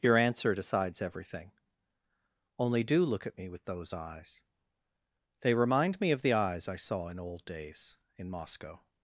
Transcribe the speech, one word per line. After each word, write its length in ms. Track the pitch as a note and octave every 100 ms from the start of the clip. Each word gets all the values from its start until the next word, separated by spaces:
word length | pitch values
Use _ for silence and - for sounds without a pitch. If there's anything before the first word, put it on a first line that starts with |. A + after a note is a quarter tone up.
Your 160 | B2+ A#2
answer 380 | A#2+ A#2+ A#2
decides 460 | G2 - G#2 F#2 F2
everything. 500 | F#2 F2+ F#2 E2+ F2+ _ _ _ _ _ _ _ _ _ _ -
Only 260 | B2 A#2+
do 220 | A2+ D#3
look 200 | E3+ G#2 -
at 100 | -
me 120 | F#2
with 160 | F2
those 280 | - F2+ E2
eyes.... 500 | F2 E2 D#2+ D#2+ - _ _ _ _ _ _ _ _ _ _
They 120 | B2+
remind 460 | A#2 A#2+ C3 F3 F#3
me 100 | F#3
of 100 | C3+
the 120 | C3
eyes 340 | A2 G2 F2 F2+
I 80 | F#2
saw 320 | - G2 E2+
in 100 | F2+
old 280 | F2 F2 -
days 500 | E2 D2+ D2+ - - _ -
in 120 | F2+
Moscow. 500 | F2+ D#2+ - D#2 E2+ _ _